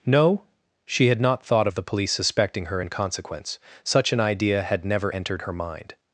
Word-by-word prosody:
No, 160 +9 +5 0.4
she 130 -5 +4
had 120 -1 +3
not 130 0 +2
thought 110 -3 +3
of 100 -3 -1
the - - -4
police 100 -2 -2
suspecting - - +1
her 95 -2 -4
in 90 - -4
consequence; - - -6 0.2
such - - +3
an 120 - +1
idea 105 -1 +2
had 95 -1 -3
never 100 -1 -1
entered 95 0 -5
her 95 - -6
mind. 85 -2 -9
105 Hz, 195 wpm, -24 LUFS, 95-125 Hz, 0.4 s, No